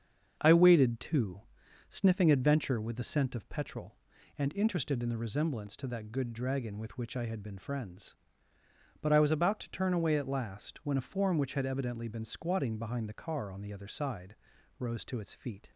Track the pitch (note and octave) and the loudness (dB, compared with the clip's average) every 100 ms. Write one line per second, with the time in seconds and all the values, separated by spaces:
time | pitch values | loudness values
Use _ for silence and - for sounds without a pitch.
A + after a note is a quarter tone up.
0 | _ _ _ _ D#3 E3+ F3+ E3+ B2+ A#2 | _ _ _ _ 6 8 10 8 6 2
1 | - D#3 G#2 F#2 - _ _ - _ - | 0 0 0 -4 -18 _ _ -20 _ 2
2 | F#3+ F3+ E3+ C#3 C3 D3+ - A#2 A2 A2+ | 4 6 6 6 6 4 2 -2 -2 -4
3 | B2 D3+ C3 A#2 - - C#3+ A#2+ G2 _ | -2 0 0 -4 -6 -6 -6 -8 -12 _
4 | _ _ _ - C#3 - A2+ D#3+ - B2 | _ _ _ -4 -4 0 0 0 -2 -2
5 | A#2+ A2+ A2+ B2+ D#3+ B2 G#2 - B2+ A#2 | -2 -2 -2 -2 -2 -2 -8 -8 -6 -6
6 | G#2+ B2 B2 A2+ B2 C#3 A2+ G#2 A2 - | -6 -4 -4 -4 -2 -2 -4 -6 -8 -6
7 | A#2+ C3 A#2 A2 G2+ G2 - C#3 G2+ F2+ | -6 -4 -4 -6 -8 -10 -6 -6 -6 -12
8 | - _ _ _ _ _ _ _ _ _ | -18 _ _ _ _ _ _ _ _ _
9 | D#3 D3+ D3+ D3+ F3 G#3+ - - F#3+ F3+ | 2 4 4 4 2 -2 -10 -2 0 2
10 | E3 D3+ C3 C3+ A2 G2 - - D3 C3+ | 2 0 0 -4 -4 -8 -14 -8 -2 -2
11 | - F#3+ G3 E3 C#3 D3 C3 C3 B2 A#2 | -2 -2 0 2 0 -2 -2 -2 -4 -4
12 | A#2 A2 A2 - E3 F#3 C3 A2 A2 A#2+ | -6 -6 -8 -6 -2 -2 0 -2 -4 -4
13 | G#2+ - - D#3 G#2 F#2+ G2+ G2+ G2 - | -4 -8 -6 -4 -4 -8 -8 -8 -10 -6
14 | C#3+ G2 F#2 - _ _ _ _ B2 A#2 | -4 -6 -12 -20 _ _ _ _ -4 -4
15 | - A#2+ G2+ - B2+ G2+ - | -4 -6 -6 -8 -8 -10 -16